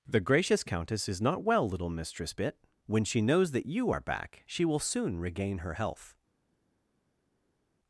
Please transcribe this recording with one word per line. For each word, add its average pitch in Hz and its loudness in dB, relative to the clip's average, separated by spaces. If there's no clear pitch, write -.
"The 117 4
gracious 135 4
countess 90 -4
is 98 -2
not 147 2
well, 202 2
little 87 -2
mistress, 82 -6
bit 107 -4
when 107 2
she 113 0
knows 160 4
that 123 -2
you 214 -2
are - 0
back, - -6
she - 0
will 151 2
soon 151 -2
regain 90 -2
her 82 -6
health. 90 -6